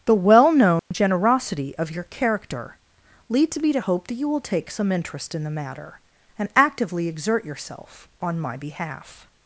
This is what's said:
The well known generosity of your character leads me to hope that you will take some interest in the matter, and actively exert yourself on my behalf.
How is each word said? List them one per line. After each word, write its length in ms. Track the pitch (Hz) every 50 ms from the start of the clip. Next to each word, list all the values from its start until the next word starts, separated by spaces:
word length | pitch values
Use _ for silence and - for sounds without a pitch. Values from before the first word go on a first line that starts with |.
| _
The 100 | - 220
well 360 | 202 175 202 220 226 262 320
known 440 | 330 285 226 185 170 165 _ _ 175
generosity 800 | - 208 190 190 170 190 226 254 262 - - 180 143 135 139 -
of 140 | - 165 151
your 140 | 156 175 170
character 720 | _ - - 269 226 220 190 - _ 151 120 - - - _ _ _ _ _ _ _ _ _ _ _
leads 300 | 226 262 311 320 - 294
me 140 | 302 302 277
to 80 | 262
hope 300 | 196 - 180 175 _ -
that 60 | 240
you 140 | 240 285 294
will 120 | 302 285
take 300 | - - 196 165 160 -
some 220 | - - 202 196
interest 420 | 190 175 165 - - 139 - - -
in 80 | 160
the 80 | 151 156
matter, 500 | 151 156 147 131 131 147 147 151 - - _ _ _ _ _ _ _
and 140 | - 208 - _
actively 540 | 262 277 302 - - 240 165 185 175 170 170
exert 360 | 160 156 139 208 226 226 -
yourself 600 | 151 143 - - - 120 - - - - - - _ _ _
on 180 | 185 175 165 165
my 180 | 156 127 117
behalf. 680 | 135 143 151 147 - 175 156 135 - - - - - - _ _ _ _